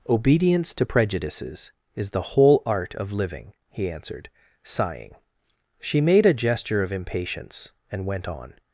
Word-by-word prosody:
"Obedience 165 Hz, +9 st, +3 dB
to 125 Hz, -, 0 dB
prejudices 95 Hz, -, -2 dB, 0.2 s
is 100 Hz, -1 st, -6 dB
the 95 Hz, +2 st, -6 dB
whole 140 Hz, +1 st, +8 dB
art 100 Hz, -5 st, -3 dB
of 100 Hz, -1 st, -7 dB
living," 100 Hz, -3 st, -6 dB, 0.2 s
he -, -, -5 dB
answered, -, -, -12 dB, 0.3 s
sighing. -, -, -3 dB, 0.7 s
She 150 Hz, -, 0 dB
made 185 Hz, +7 st, +6 dB
a 195 Hz, -, +8 dB
gesture 115 Hz, -4 st, -1 dB
of 95 Hz, -, -5 dB
impatience, 90 Hz, -1 st, -7 dB, 0.2 s
and 95 Hz, -2 st, -6 dB
went 95 Hz, -2 st, -6 dB
on. -, -, -11 dB
105 Hz, 145 wpm, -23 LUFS, 95-135 Hz, 0.7 s, whole